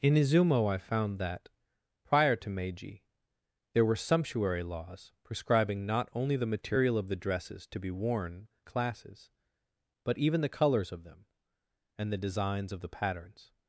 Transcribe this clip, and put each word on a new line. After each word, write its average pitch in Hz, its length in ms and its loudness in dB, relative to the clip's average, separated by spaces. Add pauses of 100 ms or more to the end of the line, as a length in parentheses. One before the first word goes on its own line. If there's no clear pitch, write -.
In 143 140 6
Izumo 151 500 6
I 98 140 0
found 104 400 -2
that, 90 280 -4 (560)
prior 143 320 4
to - 140 -10
Meiji, 95 560 -6 (720)
there 117 100 6
were 110 220 0
sumptuary 104 560 0
laws 85 480 -10 (100)
prescribing 104 640 0
not 110 280 -2
only 135 220 -2
the 117 180 -2
material 123 440 0
of 98 100 -2
the 95 80 -2
dresses 95 520 -6
to - 120 -10
be 95 120 -6
worn 95 560 -4 (160)
classes, - 680 -8 (720)
but 123 140 0
even 151 240 2
the 143 120 -4
colours 131 380 2
of 85 120 -12
them, 82 200 -20 (720)
and 104 160 -4
the 95 100 -4
designs 98 480 -2
of 92 100 -8
the - 80 -10
patterns. 92 640 -6 (180)